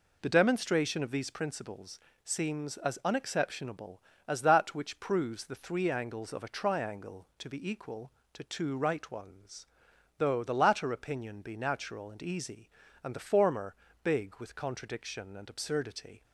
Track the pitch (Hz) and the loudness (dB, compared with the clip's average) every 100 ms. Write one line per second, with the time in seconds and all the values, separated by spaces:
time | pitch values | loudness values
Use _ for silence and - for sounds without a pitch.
0 | _ _ 147 170 208 247 - 170 147 160 | _ _ 6 8 8 4 4 2 2 0
1 | 131 139 131 - 156 - - 98 95 - | 0 0 -2 -4 -4 -4 -10 -10 -12 -16
2 | _ _ - - 156 151 147 - 143 - | _ _ -6 -2 0 0 -4 -2 -2 0
3 | 175 254 - 170 143 - 131 104 101 95 | 0 0 0 0 0 -2 -8 -8 -12 -14
4 | _ _ - 143 143 160 - 147 143 - | _ _ -4 4 8 8 6 -6 -6 -8
5 | - 190 127 110 - 135 - 175 180 127 | 0 0 0 -4 -8 -10 -4 0 2 0
6 | 117 113 110 - 107 - 202 185 110 101 | -2 -6 -6 -8 -8 -2 0 2 -2 -4
7 | 101 95 90 _ 131 139 156 214 - 110 | -10 -14 -18 _ -12 -6 -6 -6 -8 -10
8 | 123 _ _ - - - 156 135 151 160 | -10 _ _ -18 -10 -2 -2 2 2 0
9 | - 110 95 92 95 - - _ _ _ | -6 -10 -10 -20 -18 -18 -20 _ _ _
10 | _ _ 147 123 117 127 170 208 135 117 | _ _ 2 2 0 6 6 6 -2 -4
11 | - 135 110 104 101 110 131 135 - 113 | -4 -6 -6 -10 -10 -4 -2 -2 -6 -10
12 | 104 107 175 180 123 - - - - - | -10 -8 -6 -4 -6 -12 -18 -20 -20 -12
13 | 135 117 - 202 196 120 98 - - _ | -8 -8 4 6 6 4 -6 -12 -20 _
14 | 170 143 98 - 113 - 139 127 120 117 | 0 2 0 -12 -12 -6 -6 -6 -8 -8
15 | - - 98 98 101 101 - 151 123 - | -6 -10 -10 -12 -12 -8 -2 -2 -2 -10
16 | 98 98 _ | -14 -20 _